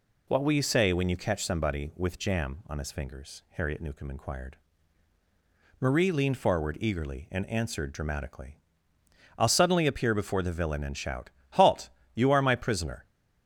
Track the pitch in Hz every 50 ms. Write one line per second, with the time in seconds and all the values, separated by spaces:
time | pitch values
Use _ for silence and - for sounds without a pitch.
0 | _ _ _ _ _ _ 123 135 139 151 151 143 135 - - 131 107 92 90 87
1 | 90 90 90 - - 113 104 - - - 95 82 78 76 71 73 71 76 - -
2 | 90 90 - - - 107 95 87 71 67 67 82 - - 76 73 71 - - -
3 | 71 64 67 67 69 - - - _ _ _ - 87 73 76 - 82 76 69 -
4 | 76 69 67 69 - - 69 65 65 65 - _ _ _ _ _ _ _ _ _
5 | _ _ _ _ _ _ _ _ _ _ _ _ _ _ _ _ 131 131 135 160
6 | 180 190 175 143 139 135 131 - - 113 92 82 76 76 78 - - 113 98 85
7 | 78 69 69 64 - - - 95 98 - 113 113 113 113 - - 76 69 69 -
8 | 80 76 76 71 67 67 - - 67 69 73 _ _ _ _ _ _ _ _ _
9 | _ _ _ _ - - - - 113 117 - - 180 175 185 175 160 143 - -
10 | - 117 110 104 98 - 101 95 87 90 85 82 87 78 76 73 71 69 69 -
11 | - - 65 64 - - _ _ _ _ - - 196 165 - - - - - _
12 | _ _ _ 110 120 135 143 139 135 135 123 117 - - - 78 82 69 60 -
13 | - _ _ _ _ _ _ _ _